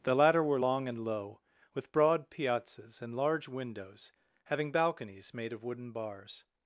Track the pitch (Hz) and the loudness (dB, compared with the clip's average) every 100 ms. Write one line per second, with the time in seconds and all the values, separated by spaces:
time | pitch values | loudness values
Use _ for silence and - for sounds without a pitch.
0 | - 131 151 165 151 135 127 135 131 117 | 4 6 8 6 4 4 4 2 -2 -4
1 | 110 107 101 104 _ _ _ 139 - 156 | -2 -2 -4 -12 _ _ _ -8 -2 4
2 | 151 165 143 - 135 120 - - 110 - | 4 4 -2 -4 0 0 -2 -14 -14 -12
3 | 117 120 143 160 143 131 123 104 95 104 | -6 -2 0 0 -4 -6 -6 -8 -12 -14
4 | - _ _ _ - 147 151 156 165 165 | -18 _ _ _ -6 -4 0 0 0 -2
5 | 107 95 - 120 113 117 117 120 123 113 | -12 -12 -12 -8 -6 -6 -6 -6 -8 -6
6 | 110 98 98 - _ _ | -8 -8 -14 -16 _ _